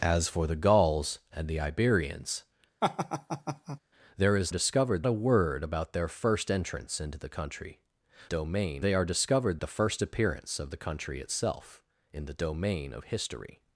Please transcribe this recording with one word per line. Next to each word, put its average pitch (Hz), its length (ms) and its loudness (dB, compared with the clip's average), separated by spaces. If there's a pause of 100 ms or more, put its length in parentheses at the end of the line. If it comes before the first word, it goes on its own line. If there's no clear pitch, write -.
As 85 260 4
for 80 200 0
the 80 80 0
Gauls 80 640 6 (120)
and - 160 -6
the 80 120 -2
Iberians, 78 840 0 (1700)
there 101 180 4
is 92 180 0
discovered 107 580 2
a 123 60 4
word 104 500 2
about 80 300 -4
their 85 160 -2
first 107 420 0
entrance 92 480 -4
into 73 200 -6
the - 100 -12
country, 76 540 -10 (440)
domain 80 580 -2
they 98 140 2
are 92 100 4
discovered 92 560 2
the 85 80 -4
first - 340 0
appearance - 580 -2
of 73 100 -8
the - 60 -8
country 73 440 -8
itself - 640 -6 (300)
in 76 140 -8
the 71 80 -8
domain 80 580 -2
of 57 120 -12
history. - 580 -8 (140)